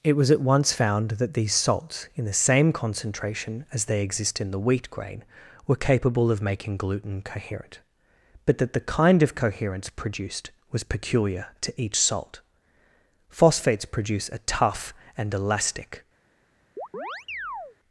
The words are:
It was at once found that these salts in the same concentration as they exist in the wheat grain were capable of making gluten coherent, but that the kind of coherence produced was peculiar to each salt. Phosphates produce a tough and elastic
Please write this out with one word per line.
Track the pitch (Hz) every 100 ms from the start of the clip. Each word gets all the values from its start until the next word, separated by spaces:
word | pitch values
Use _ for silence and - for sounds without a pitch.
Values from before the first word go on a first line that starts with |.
It | 156 143
was | 131
at | 147
once | 131 139 143
found | - 110 104 110
that | 107 123
these | 151 107
salts | - - 104 165 - -
in | -
the | 110
same | 98 - 131 156
concentration | 147 113 101 110 101 104 107 - 113 -
as | 120 -
they | 104
exist | 101 - 107 -
in | 98
the | 95
wheat | 110 127 -
grain | - 98 101 - - - - -
were | 131
capable | - 127 131 123 117
of | 107
making | 104 98 - 98
gluten | 98 101 104 98
coherent, | - 101 - 104 - - _ _ _ _ _ - -
but | 131
that | 127
the | 123
kind | - - 165 185
of | 151
coherence | - 117 101 104 95 -
produced | - 107 101 95 - - _ _
was | 117
peculiar | - 104 - 120 101 90 - _
to | - -
each | 110 -
salt. | - 101 - - _ _ _ _ _ _ _ _ _
Phosphates | - 165 - - 107
produce | - - 104 104 -
a | - -
tough | - 110 - - - - -
and | 104
elastic | 98 98 104 - - - - _ _ _ _ _ _ _ - - 440 659 1077 - - 1077 960 605 440 _